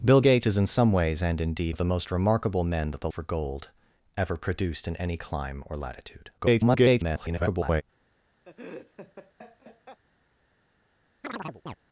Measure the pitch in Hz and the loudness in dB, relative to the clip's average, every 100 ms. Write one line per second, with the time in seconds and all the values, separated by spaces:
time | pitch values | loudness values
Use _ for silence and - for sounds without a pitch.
0 | 120 135 131 127 113 101 98 - 117 95 | 6 6 8 4 4 2 2 4 4 4
1 | 82 80 87 82 82 80 85 80 87 90 | 2 0 0 0 -2 -2 -4 -2 0 -2
2 | - 90 98 110 107 92 85 82 78 73 | -2 0 2 2 0 -2 0 -2 -2 -4
3 | 80 - 78 82 71 69 - _ _ _ | -6 -6 -6 -4 -4 -8 -12 _ _ _
4 | _ - 92 85 - 87 92 78 - 82 | _ -6 -4 -4 -4 -2 -2 -4 -8 -4
5 | 87 85 - 76 69 69 - 73 67 - | -4 -6 -6 -6 -6 -10 -10 -10 -10 -12
6 | - - - _ - 117 113 127 123 123 | -18 -20 -20 _ 0 4 4 6 6 4
7 | 85 78 - 85 - 90 78 80 - _ | 0 -4 -4 -2 -2 -2 0 0 -2 _
8 | _ _ _ _ - 165 247 - - - | _ _ _ _ -20 -18 -16 -16 -18 -20
9 | 185 - - _ 226 _ 233 _ - - | -20 -20 -20 _ -20 _ -20 _ -20 -20
10 | _ _ _ _ _ _ _ _ _ _ | _ _ _ _ _ _ _ _ _ _
11 | _ _ 320 226 165 202 - - _ | _ _ -12 -12 -12 -14 -16 -16 _